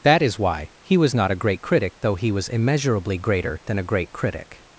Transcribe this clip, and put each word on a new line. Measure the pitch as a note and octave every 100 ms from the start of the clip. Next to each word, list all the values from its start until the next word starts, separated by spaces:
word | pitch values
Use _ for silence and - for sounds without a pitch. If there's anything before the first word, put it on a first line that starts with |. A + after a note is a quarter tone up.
That | C#3+ D#3+
is | C#3 G2
why | F#2+ D#2 D#2 -
he | - F#3
was | D3
not | B2 F#2+
a | F#2+
great | G#2+ F#2+
critic, | - E3+ F#2 -
though | A2+ F#2+
he | A#2
was | G2 -
immeasurably | A#2 A#2 D3 C3+ G#2+ F#2 F#2
greater | G#2+ F#2+ A#2+ D#2 -
than | G#2
a |
great | F2+ G2+ F2
critic. | - A2 D#2+ - - -